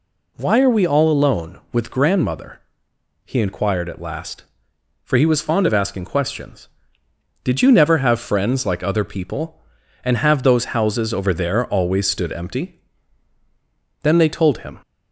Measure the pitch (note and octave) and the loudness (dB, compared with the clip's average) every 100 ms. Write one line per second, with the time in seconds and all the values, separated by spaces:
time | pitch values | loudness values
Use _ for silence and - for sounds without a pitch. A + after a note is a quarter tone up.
0 | _ _ _ - C3+ A#3 C4+ A3 E3+ D3 | _ _ _ -8 0 4 4 4 2 4
1 | D#3+ D3 D3 F#2+ D#2+ E2 _ A#2+ A#2 B2+ | 4 4 2 0 -4 -14 _ -4 -2 0
2 | D3 G3 G2+ D#2+ - - _ _ _ _ | 2 2 0 -4 -10 -20 _ _ _ _
3 | _ _ _ B2+ G2+ - G#2 F#2 E2+ D#2+ | _ _ _ -2 -2 -2 -2 -2 -4 -8
4 | E2 D#2 - - _ _ _ _ _ _ | -10 -10 -12 -16 _ _ _ _ _ _
5 | _ B2 D#3+ D3+ - F3 F3+ G#2+ G2 F#2+ | _ 0 2 0 0 0 2 0 -2 -8
6 | F2 C#3+ C3+ - - - - _ _ _ | -4 -4 -4 -8 -16 -18 -20 _ _ _
7 | _ _ _ _ - C3+ B3+ A3 D3 D#3+ | _ _ _ _ -4 2 4 6 4 2
8 | C3 A#2 - G2+ G#2 C3 G2+ F2+ F#2 G2+ | 2 0 0 -2 0 -2 -2 -4 -2 -2
9 | G2 F#2+ F2+ A#2 D#3+ _ _ _ _ _ | -2 -6 -6 -6 -8 _ _ _ _ _
10 | B2 A#2+ D3+ D3 B2+ B2 - A#2+ A2 A2 | -4 0 2 2 4 2 0 -2 0 0
11 | A2+ G2+ F#2+ E2+ E2+ G#2 - G2+ F2+ F#2+ | -2 -2 0 0 0 -2 0 -2 0 0
12 | G2 - E2+ - F2+ C3 F3+ _ _ _ | -2 -4 -6 -6 -6 -6 -8 _ _ _
13 | _ _ _ _ _ _ _ _ _ _ | _ _ _ _ _ _ _ _ _ _
14 | D3+ E3+ D#3+ - D#3+ B2+ - C#2 _ _ | 2 4 2 4 0 0 -10 -16 _ _
15 | _ | _